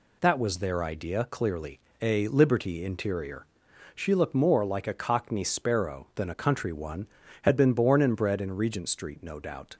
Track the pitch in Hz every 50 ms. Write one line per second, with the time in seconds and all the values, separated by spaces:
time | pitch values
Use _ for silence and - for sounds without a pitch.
0 | _ _ _ _ - 175 165 135 120 104 87 85 98 92 90 87 85 78 82 78
1 | 82 82 92 107 127 - - - 120 107 90 85 78 73 69 _ _ _ _ _
2 | 117 113 110 104 104 107 139 139 156 143 127 110 - 98 85 82 87 98 92 -
3 | - 104 92 85 76 69 69 - - _ _ _ _ _ _ - - - _ -
4 | - - 196 185 160 - - 131 139 180 156 117 104 98 98 98 - 110 98 -
5 | - - 120 120 - - 117 101 90 - - - _ 120 120 113 95 78 69 67
6 | - _ _ - 98 87 85 - - 143 139 - - 95 82 73 78 78 78 90
7 | 110 _ _ _ _ - - - - - 131 127 139 131 120 120 117 127 139 143
8 | 147 127 113 - 110 101 101 98 101 95 95 95 110 113 110 98 87 - - -
9 | 92 78 71 - - 82 76 73 71 76 71 67 69 _ -